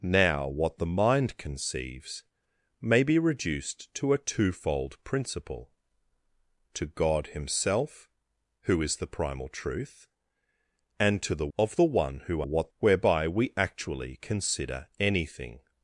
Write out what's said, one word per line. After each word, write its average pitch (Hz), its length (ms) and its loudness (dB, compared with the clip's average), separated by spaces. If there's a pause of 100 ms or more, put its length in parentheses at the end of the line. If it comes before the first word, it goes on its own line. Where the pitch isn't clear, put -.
Now 90 460 4
what 76 320 -2
the 85 80 0
mind 113 500 2
conceives 65 840 -8 (580)
may 117 220 4
be 156 160 4
reduced 113 760 -4
to 139 200 0
a 143 40 2
twofold 80 880 -2
principle; 78 720 -8 (1000)
to 82 140 -6
God 78 400 0
Himself, 95 840 -2 (520)
Who 87 200 2
is 76 160 -2
the - 80 -6
primal 69 420 -6
truth; - 600 -8 (920)
and 104 240 2
to 90 140 -2
the 76 120 -2 (100)
of 107 160 2
the 175 100 6
one 78 440 2
who 80 140 0
what, 76 360 -2
whereby 92 500 6
we 104 300 0
actually 65 600 -4
consider 69 720 -6 (120)
anything. 78 640 -2 (220)